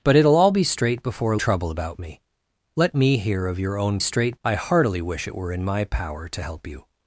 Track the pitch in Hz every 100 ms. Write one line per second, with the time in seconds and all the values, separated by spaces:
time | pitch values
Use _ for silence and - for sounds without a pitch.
0 | 143 143 151 156 196 202 175 - 120 120
1 | 123 - 113 107 - 95 85 82 82 78
2 | 85 - _ _ _ _ _ - 165 143
3 | 135 135 101 95 92 90 95 101 101 98
4 | - 117 120 117 117 110 - 175 123 90
5 | 85 82 - - 87 90 95 101 101 -
6 | 85 76 80 - 78 80 - 69 _ _